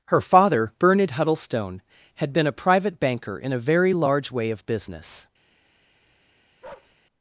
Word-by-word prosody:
Her - - +2
father, 185 - +4
Bernard 190 +2 +4
Huddlestone, 125 - -4 0.3
had 150 -3 -6
been 160 -1 +2
a - - 0
private 190 +3 0
banker 120 - -4
in 130 +1 -6
a 125 - -3
very 175 +9 +2
large 140 -6 -1
way 115 -3 -4
of 105 -4 -9
business. 95 -8 -9
140 Hz, 135 wpm, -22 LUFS, 115-175 Hz, 0.3 s, father